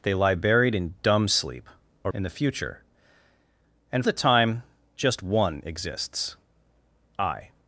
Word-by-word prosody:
They 100 - +1
lie 95 0 +3
buried 115 +6 +4
in 90 -3 -4
dumb 105 -1 +4
sleep, 60 -10 +1 0.4
or - - -2
in 100 - -5
the 90 - -4
future. 135 - -4 1.1
And 125 0 -1
the - - +3
time, 115 0 +4 0.3
just 130 -7 0
one 95 -5 0
exists: 85 +1 -5 0.8
I. - - -4
105 Hz, 135 wpm, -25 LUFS, 90-115 Hz, 1.1 s, buried